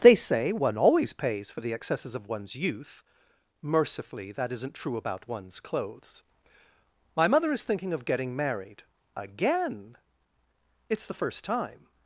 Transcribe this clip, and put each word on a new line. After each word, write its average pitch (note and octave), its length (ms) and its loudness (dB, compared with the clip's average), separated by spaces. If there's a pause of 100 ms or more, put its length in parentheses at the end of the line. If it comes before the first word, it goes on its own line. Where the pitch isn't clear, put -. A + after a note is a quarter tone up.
"They A#3+ 140 12
say C3+ 360 0
one C#3 260 0
always A3+ 360 4
pays G#2+ 380 -4
for - 100 -10
the A2+ 120 -4
excesses B2 420 -6
of G#2+ 120 -8
one's G#2 280 -8
youth; C3 480 -6 (580)
mercifully C#3+ 680 -2
that B2 200 -4
isn't B2 220 -8
true B2+ 240 -4
about G#2 300 -6
one's G2 320 -10
clothes. A2+ 640 -8 (920)
My D#3+ 120 4
mother D4+ 240 4
is C4+ 120 -2
thinking F#3 300 -2
of D3 100 -6
getting B2+ 320 -2
married." A2 480 -6 (320)
"Again!" A#2+ 840 -4 (920)
"It's - 160 -4
the - 80 -10
first - 320 -6
time." F#3+ 420 -6 (180)